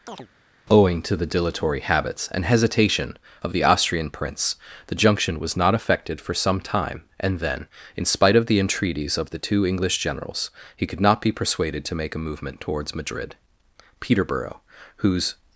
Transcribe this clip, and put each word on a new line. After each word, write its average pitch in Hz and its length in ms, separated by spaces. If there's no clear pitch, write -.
"Owing 95 320
to 98 140
the 85 100
dilatory 82 540
habits - 500
and 95 140
hesitation 110 720
of - 120
the 87 100
Austrian 82 460
prince, - 480
the - 80
junction 98 440
was 78 160
not 90 180
effected - 460
for - 140
some 95 260
time, 82 440
and 95 180
then, 76 280
in - 80
spite 98 320
of 113 120
the 107 120
entreaties 87 580
of 80 120
the 78 100
two 101 260
English 92 340
generals, - 520
he - 120
could - 120
not 104 220
be 110 100
persuaded 76 540
to - 100
make 78 200
a 80 100
movement 78 340
towards 76 360
Madrid. - 420
Peterborough, 90 580
whose 90 380